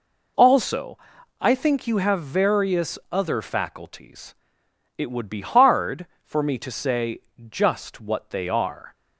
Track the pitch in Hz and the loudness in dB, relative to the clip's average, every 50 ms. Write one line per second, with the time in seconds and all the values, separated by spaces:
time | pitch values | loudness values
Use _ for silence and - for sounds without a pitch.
0 | _ _ _ _ _ _ _ - 240 254 262 254 - - - 90 67 57 - _ | _ _ _ _ _ _ _ 6 8 8 8 6 4 0 -4 -6 -6 -10 -14 _
1 | - - - - - _ _ _ - 202 262 254 - 311 285 269 - 233 226 202 | -20 -20 -20 -20 -20 _ _ _ 2 2 2 2 2 0 0 0 -2 -2 -2 0
2 | 185 202 202 180 156 139 139 185 190 202 214 208 196 196 180 175 170 - - - | 2 0 0 0 -2 -2 0 2 2 2 2 2 0 0 0 -2 -2 -4 -8 -14
3 | _ _ - 190 185 160 139 113 101 - - 107 92 90 _ - 85 - - - | _ _ -4 -4 -2 -2 -4 -4 -4 -2 -2 -2 -2 -2 _ -14 -14 -14 -16 -20
4 | 67 - - - - - _ _ _ _ _ _ _ _ _ _ _ _ _ - | -20 -20 -20 -20 -20 -20 _ _ _ _ _ _ _ _ _ _ _ _ _ -6
5 | 151 120 123 120 113 95 113 104 95 - - 240 269 262 160 104 87 92 123 156 | -6 -4 -4 -6 -6 -6 -8 -8 -8 2 6 6 6 6 6 2 -2 -4 -6 -8
6 | 175 _ _ _ _ _ - 151 147 147 135 117 - 135 - - - 139 123 120 | -12 _ _ _ _ _ -2 -2 0 0 -2 -4 -6 -8 -10 -4 -2 -2 0 0
7 | 117 117 113 - _ _ _ - 120 113 - - 202 180 120 - - - - - | -2 -4 -6 -8 _ _ _ -20 -20 -14 -2 0 2 2 2 -2 -12 -18 -16 -14
8 | 110 104 107 - _ _ - 95 90 87 101 117 98 92 - - - - _ _ | -4 -4 -4 -4 _ _ -6 -4 -2 0 0 0 -2 -2 -6 -12 -18 -20 _ _
9 | _ _ _ | _ _ _